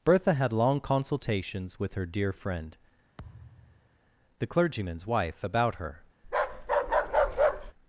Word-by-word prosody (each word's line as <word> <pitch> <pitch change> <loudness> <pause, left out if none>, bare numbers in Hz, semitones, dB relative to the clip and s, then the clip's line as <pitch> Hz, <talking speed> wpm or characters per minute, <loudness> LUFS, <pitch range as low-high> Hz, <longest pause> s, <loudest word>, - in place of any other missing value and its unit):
Bertha 185 +4 +6
had 135 -4 +1
long 120 +6 +3
consultations 120 - -2
with 100 -1 -4
her 95 -2 -4
dear 100 +2 -2
friend, 85 -5 -7 1.6
the - - -3
clergyman's 105 - 0
wife, 105 -9 -1
about 115 -4 +1
her. - - -10
110 Hz, 100 wpm, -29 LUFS, 95-135 Hz, 1.6 s, Bertha